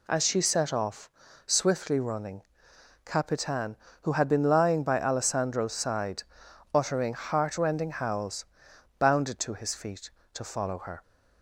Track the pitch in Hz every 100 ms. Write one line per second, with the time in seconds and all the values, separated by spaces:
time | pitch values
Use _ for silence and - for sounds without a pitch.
0 | - 160 - 190 175 175 151 123 107 -
1 | - _ - - - - 185 180 - 139
2 | 120 110 104 98 _ _ - - - _
3 | - 156 - 151 - 123 110 110 - -
4 | 160 147 143 147 143 156 170 160 139 131
5 | 131 131 - 135 127 123 113 - 131 110
6 | 101 92 - - - - - 147 139 131
7 | 120 120 - 156 151 - 165 156 160 147
8 | 123 104 101 - - _ - - _ _
9 | 135 143 131 117 - 104 110 - 107 95
10 | - _ _ - 117 117 98 92 - 85
11 | _ _ _ _